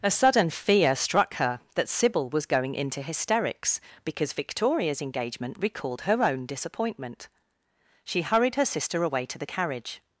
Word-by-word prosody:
A 200 - +4
sudden 230 -4 +5
fear 190 -4 +4
struck 190 +9 +2
her 125 -3 0 0.2
that - - +1
Sybil 235 - +2
was 155 +1 -1
going 130 +1 +1
into 140 0 -4
hysterics 195 +9 0 0.2
because - - -3
Victoria's 155 - 0
engagement 125 -2 -6
recalled 145 - -4
her 215 +5 +2
own 130 -2 +1
disappointment. 140 - -6 0.7
She 175 - -1
hurried 235 +6 +3
her 280 0 +3
sister 170 -8 -1
away 135 -6 -1
to - - -8
the 145 - -7
carriage. 140 -8 -5
155 Hz, 155 wpm, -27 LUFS, 130-205 Hz, 0.7 s, sudden